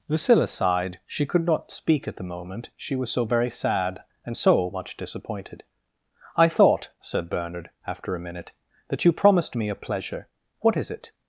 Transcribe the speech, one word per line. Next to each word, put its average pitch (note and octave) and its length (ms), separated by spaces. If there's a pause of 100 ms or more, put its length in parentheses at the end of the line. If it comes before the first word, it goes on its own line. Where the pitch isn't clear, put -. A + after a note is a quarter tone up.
"Lucilla D#3 380
sighed; F#2 580
she - 220
could E3 180
not E3 240
speak - 380
at G#2 80
the - 80
moment, F2+ 520
she - 200
was B2+ 160
so B2 120
very A#2+ 280
sad, F#2+ 500 (240)
and A#2+ 100
so A2+ 360
much F#2 260
disappointed. - 680 (760)
"'I E3 120
thought,' D#3 400 (120)
said F2 300
Bernard, F2 400 (160)
after F#2 280
a E2+ 40
minute, F2 320 (380)
'that - 160
you F3 80
promised F#3 440
me A2 140
a G2+ 60
pleasure. G2 520 (320)
What A3 160
is - 160
it?' - 200 (180)